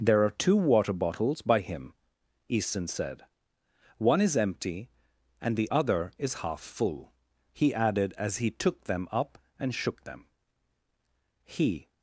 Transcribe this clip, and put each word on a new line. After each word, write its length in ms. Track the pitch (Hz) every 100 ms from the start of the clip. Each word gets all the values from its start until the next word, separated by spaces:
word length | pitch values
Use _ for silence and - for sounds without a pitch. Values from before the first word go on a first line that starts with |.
"There 220 | 113 107
are 80 | 104
two 240 | - 180
water 380 | 208 170 113 101
bottles 500 | 92 87 90 113 156
by 160 | 117 110
him," 340 | 95 78 64 _ _ _ _ _ _
Easton 380 | 113 - 98 85
said; 360 | - 76 65 - _ _ _ _ _ _ _
"one 200 | 110 160
is 160 | 202
empty 540 | 143 101 87 95 87 123 _ _ _ _ _
and 160 | 120
the 140 | 110 110
other 440 | 139 135 90 90 -
is 200 | 131 -
half 220 | 82 78
full," 520 | - - 107 73 - _ _ _ _
he 220 | - 147
added 400 | 110 113 101 98 -
as 200 | 101 -
he 120 | 117
took 360 | - - -
them 240 | - 92 90
up 280 | 113 139 - _ _
and 160 | 131
shook 300 | 120 - -
them. 220 | - 64 - _ _ _ _ _ _ _ _ _ _ _
"He 460 | _ - 143 78 - _